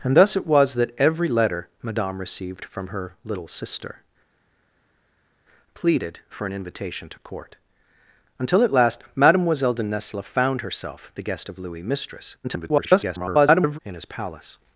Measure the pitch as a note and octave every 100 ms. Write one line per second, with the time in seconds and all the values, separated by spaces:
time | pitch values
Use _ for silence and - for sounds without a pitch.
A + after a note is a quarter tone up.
0 | C3 C3+ G3+ G3 E3 D3 C#3 A#2+ A#2+ -
1 | C#3+ D#3+ E3+ A#2 A2 F2 - _ A2+ A2
2 | F#2+ F#2+ F#2 - F#2 F#2 - - F#2+ G2+
3 | F#2 _ A2 G2 E2 - - - - -
4 | _ _ _ _ _ _ _ _ _ _
5 | _ _ _ _ _ _ _ - E3+ D3+
6 | F2 - _ - G2+ G2 F2+ - F#2+ -
7 | E2 - - F2 D2 - _ _ _ _
8 | _ _ _ _ B2+ F#3+ A#3 C3+ A#2 -
9 | - - C#3+ F3+ F3 D3 B2+ A#2 G#2 G#2
10 | - G2+ - - C3 C3 G2+ - D#2 C#2
11 | - - G2 F#2+ - F2+ F#2 E2+ F#2 C#3
12 | - - - - - - E2 D3 - F#3+
13 | F#2+ F2+ F2+ A#2 C#3+ E3+ D#3 D3+ G#2 F2
14 | - - G2 D#2+ - - _